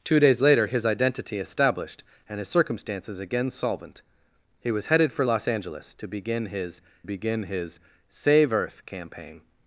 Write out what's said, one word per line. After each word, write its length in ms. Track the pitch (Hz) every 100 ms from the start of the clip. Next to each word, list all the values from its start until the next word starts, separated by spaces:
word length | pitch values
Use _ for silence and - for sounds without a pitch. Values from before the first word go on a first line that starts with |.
Two 160 | - 156
days 220 | 143 120
later, 260 | 139 135 107
his 180 | 123
identity 540 | 110 104 131 123 - 101
established 640 | 92 - 139 90 80 - _ _ _
and 120 | 104
his 100 | 101
circumstances 680 | 175 - 113 - 98 - 95
again 300 | 95 123 131
solvent, 520 | - 123 90 82 - _ _ _ _ _ _
he 120 | 120
was 140 | 107
headed 260 | - 160 156
for 140 | -
Los 240 | 127 113 -
Angeles 460 | 113 90 76 -
to 120 | - 98
begin 420 | 101 98 117 107
his 340 | 101 90 - _ _
begin 440 | 92 98 110 113
his 360 | 92 95 85 - _ _ _
save 440 | - - 151 147
Earth 340 | 110 87 - -
campaign. 560 | 92 82 - 76 78 _ _